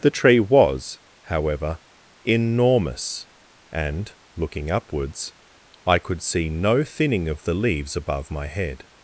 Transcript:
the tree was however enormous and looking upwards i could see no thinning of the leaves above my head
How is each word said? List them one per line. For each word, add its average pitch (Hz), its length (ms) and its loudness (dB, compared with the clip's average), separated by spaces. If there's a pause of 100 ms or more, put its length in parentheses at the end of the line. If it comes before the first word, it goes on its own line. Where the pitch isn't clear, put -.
the 143 100 6
tree 123 300 6
was 101 600 4 (240)
however 78 560 -2 (440)
enormous 117 1000 0 (460)
and 80 420 -4 (220)
looking 78 340 -6
upwards 73 640 -4 (520)
i 90 120 4
could 85 240 -4
see 82 280 -2
no 104 340 0
thinning 120 440 -2
of 76 160 -6
the 85 100 -2
leaves 87 420 -2
above 73 360 -6
my 73 180 -6
head 80 380 -6 (180)